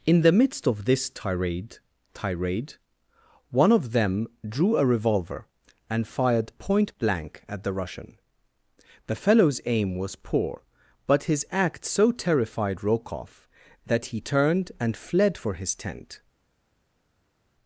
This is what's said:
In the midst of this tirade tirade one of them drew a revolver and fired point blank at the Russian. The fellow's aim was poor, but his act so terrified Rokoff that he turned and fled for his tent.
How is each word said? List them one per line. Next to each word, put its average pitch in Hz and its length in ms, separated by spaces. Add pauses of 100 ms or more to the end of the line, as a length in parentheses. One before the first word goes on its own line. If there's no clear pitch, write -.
In 165 140
the 160 100
midst 254 360
of 104 180
this 131 260
tirade 92 640 (380)
tirade 92 580 (760)
one 147 200
of 156 200
them 107 340 (220)
drew 147 280
a 156 100
revolver 107 600 (460)
and 113 160
fired 120 500
point 202 400
blank 87 500
at 101 160
the 101 80
Russian. - 440 (920)
The 113 100
fellow's 190 520
aim 104 280
was 95 200
poor, - 480 (420)
but 143 200
his 147 260
act 185 340
so 220 260
terrified 113 720
Rokoff 101 640 (380)
that - 220
he 113 120
turned 151 600
and 117 160
fled 190 400
for 107 160
his 90 240
tent. - 460 (1400)